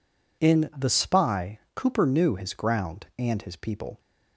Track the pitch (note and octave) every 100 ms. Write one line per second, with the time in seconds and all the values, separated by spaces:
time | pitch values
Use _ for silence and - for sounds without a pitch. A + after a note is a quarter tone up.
0 | _ _ _ _ D#3+ D#3+ D3+ C#3+ B2+ -
1 | - F#3+ D3 G2 F2+ A2 _ - B3+ B3+
2 | D3 C#3+ F3 G2+ F#2+ - G#2+ A2+ F2 F2
3 | - - A#2+ G#2+ - - - G#2 - G2+
4 | _ _ _